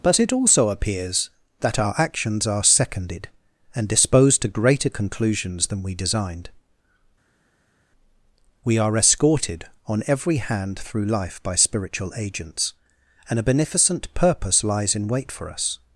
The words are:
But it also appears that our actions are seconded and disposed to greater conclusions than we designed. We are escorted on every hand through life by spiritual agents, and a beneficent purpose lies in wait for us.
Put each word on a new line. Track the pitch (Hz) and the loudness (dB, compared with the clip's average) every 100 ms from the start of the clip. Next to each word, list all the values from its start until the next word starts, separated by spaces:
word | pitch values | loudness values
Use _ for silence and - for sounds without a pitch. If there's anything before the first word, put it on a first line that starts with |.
But | 175 180 | 4 2
it | 233 | 2
also | 254 254 - 107 | 2 4 4 2
appears | 101 107 95 92 92 - _ _ _ | 0 -2 -2 -2 -4 -4 _ _ _
that | 120 - | -2 0
our | 104 - | -2 0
actions | - - 117 107 110 | -2 -2 -4 -2 -2
are | 104 | 2
seconded | - - 127 101 90 87 - _ _ _ _ | 4 4 2 -2 -8 -10 -12 _ _ _ _
and | - 104 | -6 0
disposed | 107 - 127 135 - | 2 6 6 6 4
to | 107 | 0
greater | 110 117 139 139 | 2 2 2 0
conclusions | - 101 - 110 107 95 90 - | -2 -4 0 -2 0 -4 -4 -2
than | 101 | -2
we | 95 | -6
designed. | 90 92 110 95 85 87 - _ _ _ _ _ _ _ _ _ _ _ _ _ _ _ _ _ _ _ _ | -4 -2 -2 -4 -8 -14 -20 _ _ _ _ _ _ _ _ _ _ _ _ _ _ _ _ _ _ _ _
We | 120 113 | 0 2
are | 107 110 | 2 4
escorted | - - 151 156 - 82 - _ - | 2 4 4 4 -2 -8 -12 _ -4
on | 107 127 | -2 0
every | 139 175 151 | 0 0 -2
hand | - 107 98 92 | -2 -4 -4 -8
through | - 110 104 | -6 -4 -2
life | 110 87 - | -2 -4 -8
by | 95 | -4
spiritual | 90 - 110 92 - 92 113 | 0 0 0 -6 -8 -8 -6
agents, | 101 - 82 - - _ _ _ _ _ - | -8 -8 -12 -6 -8 _ _ _ _ _ -4
and | 117 | -2
a | |
beneficent | 113 135 156 175 - 175 - | 2 2 2 0 0 -2 -6
purpose | - 175 156 101 - | 2 2 2 0 0
lies | 107 104 104 | 0 -2 -2
in | 107 104 | -2 -2
wait | 127 135 | -4 -4
for | - 80 | -12 -12
us. | 78 - - _ | -8 -8 -8 _